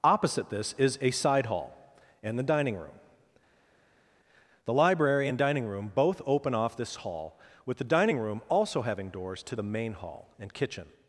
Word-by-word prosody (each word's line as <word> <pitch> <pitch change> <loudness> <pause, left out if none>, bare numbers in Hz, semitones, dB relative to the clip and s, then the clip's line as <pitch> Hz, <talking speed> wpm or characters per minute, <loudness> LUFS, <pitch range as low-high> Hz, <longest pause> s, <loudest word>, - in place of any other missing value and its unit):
Opposite - - +4
this 105 0 -4
is 135 0 +4
a 130 -2 +3
side 135 +1 +3
hall - - -5 0.5
and 110 +3 -3
the - - -1
dining 145 -7 +2
room. 80 -4 -14 1.7
The 115 - -1
library 145 -3 +5
and 130 - -1
dining 140 -3 +2
room 100 0 -7
both 180 - +3
open 140 -1 +1
off 115 +2 -1
this 120 -4 -5
hall 80 -1 -9 0.3
with 125 - -4
the - - -4
dining 165 - +4
room 110 +1 -4
also 210 - +2
having 100 -4 -4
doors 95 0 -9
to 125 - -8
the 110 -4 -4
main 110 +2 -4
hall 90 - -14
and - - -14
kitchen. - - -5
125 Hz, 180 wpm, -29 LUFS, 105-140 Hz, 1.7 s, library